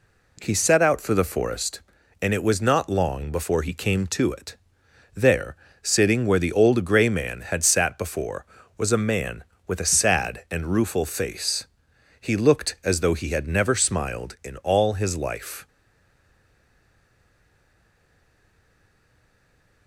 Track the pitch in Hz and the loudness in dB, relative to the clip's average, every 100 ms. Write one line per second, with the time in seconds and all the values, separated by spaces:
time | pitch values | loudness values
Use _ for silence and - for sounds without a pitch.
0 | _ _ _ - - 101 - 160 160 143 | _ _ _ -10 -4 -2 4 4 4 0
1 | - 101 90 - 60 60 - - _ _ | 0 2 2 -2 -4 -4 -8 -10 _ _
2 | _ _ 101 101 101 104 113 147 - 98 | _ _ -2 0 0 2 2 2 0 0
3 | 85 67 71 82 - 85 80 90 104 95 | 0 -2 -6 -6 0 0 0 -4 -2 -2
4 | 92 - 113 - - - _ _ _ _ | -2 0 -2 -2 -14 -20 _ _ _ _
5 | _ - 127 76 62 - - _ - - | _ 2 4 4 -2 -14 -20 _ -2 2
6 | 104 117 113 95 85 101 113 120 87 107 | 4 4 2 2 2 4 6 4 2 4
7 | 117 95 62 60 62 87 - - 82 - | 4 0 -4 -10 -6 0 2 2 0 -2
8 | - - 60 50 - - - - 104 113 | -8 -6 -6 -8 -14 -20 -20 -6 0 0
9 | 107 107 64 57 - _ - 92 87 - | 0 -2 -4 -10 -18 _ -8 -4 0 2
10 | 110 82 60 - - 82 80 101 113 92 | 2 2 -2 -10 -8 -6 0 0 0 -2
11 | 80 - 69 - - - - _ _ _ | -2 -4 -6 -4 -6 -6 -8 _ _ _
12 | _ _ - 104 127 147 - - - 87 | _ _ -4 2 4 2 -2 -4 -2 0
13 | 85 80 76 78 73 92 104 120 - 90 | 0 0 -2 -4 -2 0 0 0 0 -2
14 | 69 58 60 - 71 67 - 98 107 101 | -4 -8 -12 -14 -16 -10 0 2 2 0
15 | 101 85 67 57 - - - _ _ _ | -4 -4 -6 -8 -12 -16 -18 _ _ _
16 | _ _ _ _ _ _ _ _ _ _ | _ _ _ _ _ _ _ _ _ _
17 | _ _ _ _ _ _ _ _ _ _ | _ _ _ _ _ _ _ _ _ _
18 | _ _ _ _ _ _ _ _ _ _ | _ _ _ _ _ _ _ _ _ _
19 | _ _ _ _ _ _ _ _ | _ _ _ _ _ _ _ _